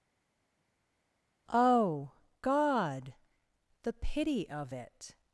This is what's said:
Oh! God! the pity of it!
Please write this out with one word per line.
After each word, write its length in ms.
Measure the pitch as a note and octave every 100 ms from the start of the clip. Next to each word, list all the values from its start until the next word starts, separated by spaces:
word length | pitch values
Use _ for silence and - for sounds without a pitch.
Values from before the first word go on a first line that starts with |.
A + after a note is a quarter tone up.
| _ _ _ _ _ _ _ _ _ _ _ _ _ _ -
Oh! 580 | A#3 B3 A#3+ G3+ D3 C#3 _ _ _
God! 720 | B3+ C#4+ D4 B3+ E3+ C3+ C3+ - _ _ _ _ _ _
the 100 | A#3
pity 560 | - - D4 D#4 B3+ D#3+
of 260 | D3 C#3
it! 420 | B2+ A2+ _ - - _